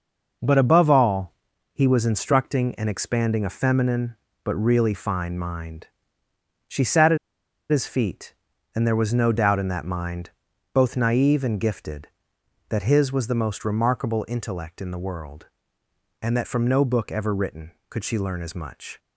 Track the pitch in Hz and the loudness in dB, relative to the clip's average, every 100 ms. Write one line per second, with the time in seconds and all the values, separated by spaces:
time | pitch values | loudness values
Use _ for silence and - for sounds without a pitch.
0 | _ _ _ _ 123 139 123 165 156 139 | _ _ _ _ 2 4 6 6 6 6
1 | 117 95 95 _ _ _ _ - 135 127 | 6 0 -4 _ _ _ _ 0 2 4
2 | 113 110 - 135 - 131 123 - 107 98 | 2 -2 2 2 2 -2 -2 -2 -4 -4
3 | - 117 113 110 98 - 131 131 127 120 | -2 0 0 0 -4 -2 0 2 2 -2
4 | 120 113 _ _ - 85 110 120 113 98 | -4 -10 _ _ -4 0 2 4 2 -2
5 | - 92 87 87 87 85 82 80 - _ | -2 -2 -2 -4 -4 -6 -8 -12 -18 _
6 | _ _ _ _ _ _ _ - 131 165 | _ _ _ _ _ _ _ -4 0 4
7 | 156 160 _ _ _ _ - 147 - 135 | 4 2 _ _ _ _ -2 -2 0 -2
8 | 104 - - _ _ _ _ 110 117 113 | -2 -4 -18 _ _ _ _ -2 0 2
9 | 107 120 120 110 104 98 95 90 87 90 | 2 2 2 4 2 2 0 -4 -4 -4
10 | 87 87 85 _ _ _ _ 135 131 127 | -4 -8 -10 _ _ _ _ 0 2 2
11 | 117 120 139 147 127 104 110 - - 73 | 0 2 2 2 0 0 -2 -4 -10 -12
12 | - _ _ _ _ _ _ 110 95 143 | -14 _ _ _ _ _ _ -4 2 2
13 | 135 135 113 120 110 - 107 107 120 123 | 2 -2 -2 0 0 -2 -4 0 0 0
14 | 117 110 - 117 113 90 80 - 92 90 | -2 -2 -2 -6 -4 -6 -8 -8 -8 -6
15 | 95 87 76 76 - _ _ _ _ _ | -6 -6 -10 -14 -20 _ _ _ _ _
16 | _ _ 113 120 104 123 120 131 135 120 | _ _ -2 -2 -2 -2 2 2 2 0
17 | - 98 104 101 98 80 78 _ _ - | -2 -4 -2 -2 -4 -6 -16 _ _ -10
18 | - 110 98 90 82 87 73 - - - | -4 -4 -2 -4 -6 -8 -10 -12 -18 -20
19 | _ | _